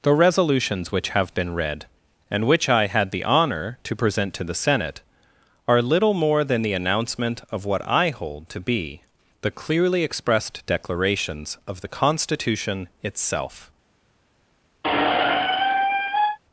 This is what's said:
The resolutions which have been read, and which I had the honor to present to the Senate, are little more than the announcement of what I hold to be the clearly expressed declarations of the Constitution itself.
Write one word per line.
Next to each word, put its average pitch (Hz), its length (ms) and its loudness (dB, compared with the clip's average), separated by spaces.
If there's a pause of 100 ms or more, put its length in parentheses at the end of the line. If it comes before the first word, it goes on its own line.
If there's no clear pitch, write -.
The 147 100 6
resolutions 147 760 4
which 95 180 0
have 98 260 2
been 87 180 -2
read, 76 320 -4 (460)
and 104 160 0
which 160 220 2
I 113 180 4
had 98 240 2
the 95 120 -4
honor 120 600 0
to - 120 -4
present 101 380 0
to - 100 -8
the 87 120 -4
Senate, 110 460 0 (680)
are 120 140 4
little 185 340 2
more 151 280 2
than 127 200 0
the 107 100 0
announcement 110 760 -2
of 101 140 -6
what 98 220 -2
I 160 220 2
hold 78 400 -10
to - 100 -10
be 90 420 -4 (400)
the 107 100 -2
clearly 175 520 0
expressed - 640 -2
declarations 87 920 -2 (100)
of 92 140 -10
the - 60 -12
Constitution 110 1040 -2 (120)
itself. - 720 -6 (2750)